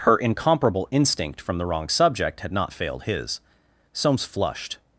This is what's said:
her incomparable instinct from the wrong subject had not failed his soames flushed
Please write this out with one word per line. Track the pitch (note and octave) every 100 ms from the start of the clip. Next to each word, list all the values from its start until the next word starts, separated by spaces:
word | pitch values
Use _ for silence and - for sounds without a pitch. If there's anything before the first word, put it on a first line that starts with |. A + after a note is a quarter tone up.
her | - A2
incomparable | A#2 A2 D#3+ D#3+ B2 F#2+ F2+
instinct | C#3 C#3+ - D#2 -
from | - F2
the |
wrong | F2 D#2+ D#2
subject | - E3+ A#2 D#2+ -
had | F2
not | G2 F2
failed | - D#2+ C2
his | G#2 F2+ A#1 - _ _ _ _ _
soames | - D3+ C3
flushed | - G2+ F2+ - - - _